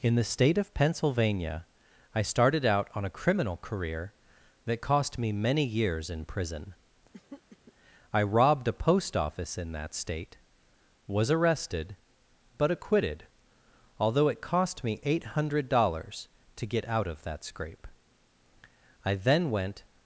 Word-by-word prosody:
In 120 -1 +3
the 120 - +4
state 130 - +3
of 205 -1 -1
Pennsylvania 110 - +1 0.5
I 110 - +2
started 130 +7 +3
out 100 -3 +3
on 105 -2 -3
a - - -3
criminal 145 - 0
career 90 -1 -6 0.5
that 115 0 -2
cost 145 -1 +1
me 115 -2 -1
many 120 +9 +2
years 110 - -1
in 80 -2 -8
prison. 85 +1 -7 1.4
I 105 -1 +4
robbed 120 +6 +5
a 115 - +2
post 180 +2 +2
office 75 -3 -3
in 85 -2 -7
that 75 0 -9
state, - - -6 0.7
was 105 +6 +1
arrested, 135 - +1 0.6
but 150 +4 +3
acquitted, 205 +3 0 0.7
although 110 +8 +4
it - - 0
cost 180 0 0
me 110 -3 -2
eight 155 +4 +1
hundred 150 -3 0
dollars 105 - +1 0.3
to 120 - -6
get 110 -1 -2
out 110 -3 0
of 80 0 -8
that 80 -2 -9
scrape. - - -10 1.2
I 95 +1 +1
then 140 - +3
went 100 -1 -3
110 Hz, 140 wpm, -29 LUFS, 95-145 Hz, 1.4 s, robbed